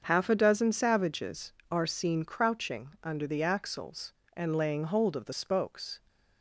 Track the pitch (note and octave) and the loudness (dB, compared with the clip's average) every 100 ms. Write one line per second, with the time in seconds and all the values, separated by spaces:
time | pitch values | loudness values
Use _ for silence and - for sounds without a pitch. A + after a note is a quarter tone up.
0 | - E3+ F#3 A3 G#3+ G#3 A#3 G#3 A#3 A3 | 2 2 4 6 6 6 2 2 2 2
1 | F3+ - F#2 - - - _ E3+ E3 - | 2 -2 -8 -8 -14 -18 _ 0 0 0
2 | F3 E3 D#3+ - A3+ A3+ - A#2 C3 - | 0 0 -2 0 0 0 -4 -6 -8 -12
3 | E3 D3+ D3 D3+ D#3+ G3 - - - - | -6 -4 -2 0 0 0 -4 -8 -10 -12
4 | - _ _ - E3 D#3 D#3 D3 D#3 G#3 | -16 _ _ -6 -2 0 0 -2 0 2
5 | A3 C#3+ G#2 C3 - F#3+ B2+ - - - | 2 0 -6 -10 -2 -2 -2 -8 -14 -14
6 | _ _ _ _ | _ _ _ _